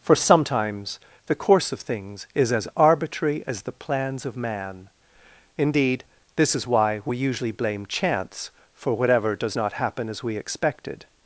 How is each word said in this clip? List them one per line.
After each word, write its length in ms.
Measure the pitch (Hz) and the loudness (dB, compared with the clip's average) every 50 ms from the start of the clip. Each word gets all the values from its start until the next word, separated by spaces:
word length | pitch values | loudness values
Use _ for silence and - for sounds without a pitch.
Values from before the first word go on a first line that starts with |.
| _ | _
For 120 | - 160 | 4 4
sometimes 800 | - - - 180 165 143 - 139 117 107 107 104 101 101 - - - - - - _ _ | 4 8 6 6 6 6 2 0 -2 -2 -2 -4 -6 -10 -12 -14 -14 -16 -20 -20 _ _
the 80 | - 147 | -6 -6
course 360 | - - - 196 180 - - | -2 4 4 4 4 4 -2
of 80 | 135 113 | -8 -8
things 480 | - - 123 104 98 98 101 101 - _ _ | -6 -6 -6 -6 -6 -12 -14 -14 -16 _ _
is 180 | 156 131 113 | 0 2 2
as 160 | 123 110 104 - _ | 2 -2 -2 -4 _
arbitrary 680 | - 156 156 165 143 165 151 - - 156 151 147 151 - | 4 4 4 4 2 -2 -8 -6 -4 -2 -2 -2 -4 -6
as 160 | - 123 98 | -8 -8 -8
the 100 | - - | -8 -12
plans 540 | - _ - - 143 135 135 135 135 131 - | -12 _ -6 -4 -4 -2 -2 -4 -6 -6 -8
of 100 | 135 107 | -8 -6
man; 540 | 123 120 117 107 101 98 95 95 92 95 98 _ _ _ _ _ - _ - - - _ _ _ | -6 -6 -4 -4 -6 -6 -8 -10 -14 -18 -20 _ _ _ _ _ -20 _ -20 -20 -20 _ _ _
indeed 460 | - 143 147 147 147 135 131 127 127 - _ _ _ _ _ _ | 0 0 2 4 4 2 2 2 -2 -6 _ _ _ _ _ _
this 220 | - 156 - - | 0 2 2 2
is 100 | 123 107 | -2 0
why 360 | 120 123 113 107 107 107 104 101 | 2 4 4 4 4 0 -2 -4
we 140 | - 123 | -4 -4
usually 340 | 123 135 135 123 113 127 113 | -2 0 -2 -2 -2 -4 -6
blame 340 | 104 - 117 107 104 101 101 | -4 -2 -2 -2 -2 -4 -6
chance 640 | - - - - 180 135 95 92 - - - - - _ _ _ _ _ | -8 -4 -2 0 0 0 0 -2 -6 -10 -14 -14 -16 _ _ _ _ _
for 160 | _ - 139 117 | _ -2 -2 0
whatever 420 | 104 127 123 127 117 104 110 104 | 2 4 4 4 4 4 0 -2
does 220 | 95 - 110 - | 0 -4 -4 -2
not 180 | 123 107 104 - | -2 -2 -2 -2
happen 340 | - 131 110 - - 117 | -2 -4 -4 -2 -4 -6
as 160 | 110 107 - - | -6 -6 -6 -6
we 140 | 117 107 | -6 -6
expected. 720 | 104 - - - - - 151 143 - - - - - - _ _ _ _ | -6 -6 -8 -6 -2 -2 -2 -2 -4 -12 -12 -12 -12 -14 _ _ _ _